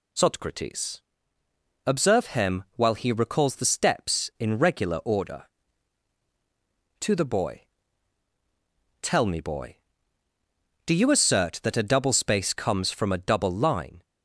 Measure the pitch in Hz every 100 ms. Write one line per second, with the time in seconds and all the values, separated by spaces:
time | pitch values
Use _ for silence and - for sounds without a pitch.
0 | _ - 175 - 78 - 71 - - -
1 | _ _ _ _ _ _ _ _ - 135
2 | 190 226 - 131 95 92 - - 113 107
3 | 123 113 117 - 139 - - - 185 -
4 | - - - _ 110 110 175 - 92 80
5 | - 101 87 69 - _ _ _ _ _
6 | _ _ _ _ _ _ _ _ _ _
7 | - 185 143 107 80 57 _ _ _ _
8 | _ _ _ _ _ _ _ _ _ _
9 | - 175 107 82 78 71 60 - _ _
10 | _ _ _ _ _ _ _ _ - 170
11 | 254 285 - 107 85 - 113 117 107 131
12 | 135 - - 104 95 - - 98 92 -
13 | 101 92 - 90 98 90 156 107 65 87
14 | _ _